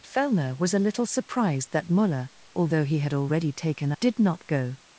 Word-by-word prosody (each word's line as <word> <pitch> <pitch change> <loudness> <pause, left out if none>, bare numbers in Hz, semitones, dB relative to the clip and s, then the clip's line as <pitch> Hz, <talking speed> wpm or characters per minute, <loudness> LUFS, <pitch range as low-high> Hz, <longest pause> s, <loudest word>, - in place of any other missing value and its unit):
Fellner 200 - 0
was 180 +4 +1
a 200 - +4
little 210 +4 +1
surprised 210 - -1
that 155 +2 -2
Muller, 170 -9 +2 0.3
although 160 -3 +2
he 155 +2 0
had 145 0 -2
already 150 +2 0
taken 145 -1 -3
did 250 0 +2
not 185 -6 +2
go. 130 -4 -2
160 Hz, 180 wpm, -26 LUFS, 145-205 Hz, 0.3 s, a